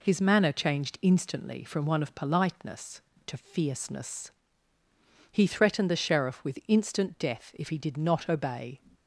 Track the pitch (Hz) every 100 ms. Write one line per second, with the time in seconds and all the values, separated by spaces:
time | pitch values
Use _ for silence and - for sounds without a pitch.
0 | - 175 190 208 170 - 156 143 135 -
1 | 185 185 - 139 - - - 156 147 156
2 | 147 - 139 175 185 - - - - -
3 | _ _ - 135 _ - 151 131 - 139
4 | 123 - - _ _ _ _ _ _ _
5 | _ _ _ - 196 - 208 - 190 170
6 | - 156 127 - 143 127 - 214 208 -
7 | 190 - 147 113 - - 156 156 156 135
8 | 160 165 - 160 139 123 123 135 _ _